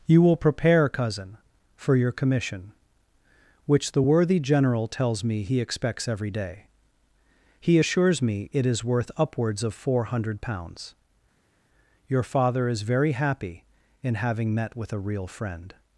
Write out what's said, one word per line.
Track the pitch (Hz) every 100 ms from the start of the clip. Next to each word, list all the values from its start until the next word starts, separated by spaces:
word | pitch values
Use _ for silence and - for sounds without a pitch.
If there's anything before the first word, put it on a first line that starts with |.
You | - 165
will | 175 165
prepare, | 156 143 160 170 143
cousin, | - 117 101 95 110 _ _ _
for | _ -
your | 131 123
commission, | - 135 131 - 98 98 _ _ _ _ _ _ _ _ _
which | - 143 -
the | 143
worthy | 131 160 175 185
General | 135 147 135 117 113
tells | - 127 110
me | 113 107
he | 95 127
expects | 113 - 123 - -
every | 104 104
day: | 104 92 98 _ _ _ _ _ _ _ _ _ _
he | - 170
assures | 151 - 185 160
me | 120 101 101
it | 143 123
is | 110
worth | 113 123 117 -
upwards | 156 - 113 104
of | 113
four | - - 127
hundred | 110 120 110 104
pounds. | - 98 85 87 - _ _ _ _ _ _ _ _ _ _ _ _
Your | 131
father | - 139 127 123 120
is | 113
very | 104 123 151
happy | 127 143 135 92 85 _ _ _ _
in | 131
having | 110 120 110 110
met | 110 110 120
with | 104
a | 107
real | 98 104 92
friend.' | - 104 85 90 - _